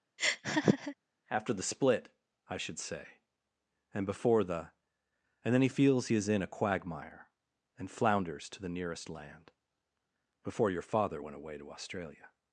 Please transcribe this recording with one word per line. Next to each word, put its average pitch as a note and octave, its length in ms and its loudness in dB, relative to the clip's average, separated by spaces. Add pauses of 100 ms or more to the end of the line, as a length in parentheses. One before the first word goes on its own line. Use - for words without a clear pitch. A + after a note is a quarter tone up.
(1300)
"After - 240 0
the F#2 100 -4
split, - 460 2 (380)
I F#2 100 -6
should E2+ 200 -8
say, - 420 -12 (760)
and G2+ 120 -2
before G#2+ 380 4
the" E2+ 280 -4 (760)
and A#2 100 4
then B2+ 80 6
he C3 60 4
feels C3+ 400 4
he A#2 100 2
is G#2 140 2
in G#2 120 4
a E2+ 60 -2
quagmire, E2+ 800 -4 (480)
and F#2 140 -10
flounders F#2+ 580 0
to - 120 -16
the F#2 80 -4
nearest F2 400 -6
land D#2 420 -14 (920)
"before G2+ 280 2
your E2+ 120 -4
father F#2 380 0
went C#2+ 180 -10
away D2 220 -10
to C#2+ 140 -14
Australia." - 580 -12 (220)